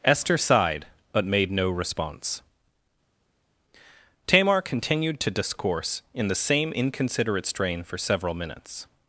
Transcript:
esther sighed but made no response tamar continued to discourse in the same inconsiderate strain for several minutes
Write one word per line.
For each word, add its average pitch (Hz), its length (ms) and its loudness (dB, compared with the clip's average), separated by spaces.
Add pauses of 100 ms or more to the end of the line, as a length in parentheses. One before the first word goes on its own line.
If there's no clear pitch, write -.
esther 143 320 4
sighed 90 520 2 (240)
but 98 140 2
made 98 240 2
no 95 180 2
response 85 720 -4 (1900)
tamar 196 340 4
continued 156 640 -2
to 107 100 0
discourse - 680 -4 (120)
in 110 140 -2
the 95 80 0
same 147 380 0
inconsiderate 120 760 -2
strain 87 380 -2
for - 160 -10
several 90 340 0
minutes - 540 -10 (220)